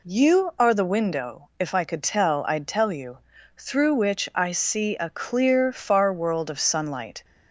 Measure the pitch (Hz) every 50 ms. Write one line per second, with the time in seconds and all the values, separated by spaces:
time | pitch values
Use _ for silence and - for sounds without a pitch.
0 | _ 175 185 226 277 311 349 381 381 359 - - 240 233 226 202 190 175 190 220
1 | 220 196 147 139 123 123 113 - - _ _ _ 185 156 - 185 165 - 170 156
2 | - - - 208 196 165 151 147 - - 156 156 143 - - 208 220 214 175 143
3 | 131 123 123 - _ _ _ - - _ _ - - - - 269 294 302 302 247
4 | 208 202 202 - - - - 180 180 180 175 - - - - 214 214 208 202 -
5 | 170 160 _ - - - - 247 262 262 254 254 262 262 254 - - - 202 196
6 | 196 196 190 170 170 165 165 165 160 156 147 139 - - - 156 151 151 143 127
7 | 117 101 - - _ _ _ _ _ _